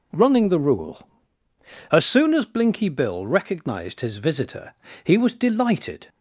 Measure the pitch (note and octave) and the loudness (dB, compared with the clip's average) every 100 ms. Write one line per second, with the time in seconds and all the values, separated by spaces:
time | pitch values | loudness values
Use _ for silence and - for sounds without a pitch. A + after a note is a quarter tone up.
0 | _ D#3 B3 B3+ G#3 F3 C#3+ G#2 D#2 - | _ 2 4 4 4 2 2 0 -2 -14
1 | - _ _ _ _ _ - - - D#3 | -20 _ _ _ _ _ -20 -20 0 0
2 | - B3+ D#4 D#4 A3+ A3+ A#3 - G3+ C#3 | 4 2 4 0 -2 0 0 0 -4 -2
3 | A#2+ F2+ G2 F#3 - F3+ D3 G2 F2 - | -4 -4 -2 -2 -2 -8 -6 -6 -8 -8
4 | A#2+ G2+ C3 C#3 G#2 - - _ - - | -8 -4 -4 -4 -6 -8 -16 _ -20 -8
5 | - G3+ B3 - B3 A3 A#3+ G3+ - D#2+ | 2 4 4 0 -2 0 0 -2 -4 -14
6 | - _ | -18 _